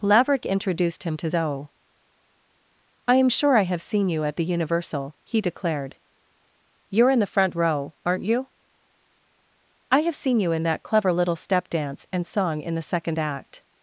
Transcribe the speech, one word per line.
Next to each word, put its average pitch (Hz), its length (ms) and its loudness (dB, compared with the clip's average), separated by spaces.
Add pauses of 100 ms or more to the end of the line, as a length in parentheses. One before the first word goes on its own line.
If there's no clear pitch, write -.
Laverick 233 420 4
introduced 180 580 0
him 156 140 -2
to 160 120 -4
Zoe. 156 420 -2 (1400)
"I 254 80 6
am 262 120 4
sure 277 280 4
I 180 60 4
have 175 200 -2
seen 202 260 0
you 160 140 0
at 151 140 -2
the 165 80 0
Universal," 165 800 -2
he 226 160 0
declared. 151 560 -4 (920)
"You're 233 220 4
in 262 80 4
the 202 80 2
front 185 280 0
row, 160 400 0 (100)
aren't 180 180 -2
you? 233 260 -2 (1400)
I 285 100 4
have 320 140 -2
seen 247 240 0
you 175 140 0
in 160 100 -2
that 165 200 -2
clever 202 300 0
little 170 240 0
step - 320 -2
dance 143 440 -6
and 175 140 -2
song 165 340 -2
in 165 140 -6
the 165 80 -2
second 165 360 -4
act." 151 460 -8 (180)